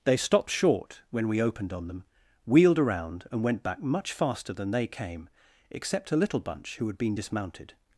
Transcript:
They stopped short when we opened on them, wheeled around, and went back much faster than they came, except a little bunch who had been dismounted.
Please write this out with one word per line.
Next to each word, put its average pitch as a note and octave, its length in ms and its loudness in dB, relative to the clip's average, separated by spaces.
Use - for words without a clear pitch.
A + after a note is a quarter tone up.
They C3 140 4
stopped - 320 2
short - 520 0
when A2+ 160 -2
we A2 140 2
opened A2 300 -2
on F2+ 160 -8
them, F2+ 180 -12
wheeled D#3+ 340 8
around, F2+ 520 -2
and A2+ 120 -2
went A#2+ 180 0
back F#2 200 -4
much D#3 320 -2
faster B2 400 -4
than G2 180 -4
they A#2 160 0
came, E2+ 420 -10
except - 420 -6
a D3+ 60 2
little D#3 220 0
bunch - 380 -10
who A2+ 100 -4
had G#2 100 -6
been A2 180 -2
dismounted. G#2 600 -8